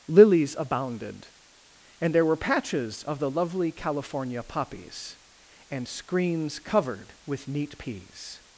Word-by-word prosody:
Lilies 170 -5 +9
abounded, 130 -6 -5 0.7
and 165 -1 0
there 165 0 +6
were 160 0 +3
patches 160 - -1
of 150 0 -5
the 145 -2 0
lovely 170 +2 -1
California 140 -6 -5
poppies - - -8 0.5
and 130 -3 -6
screens 170 -4 -2
covered 125 - -1
with 140 -1 -6
neat 145 +1 -5
peas. 95 - -11
150 Hz, 120 wpm, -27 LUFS, 135-170 Hz, 0.7 s, Lilies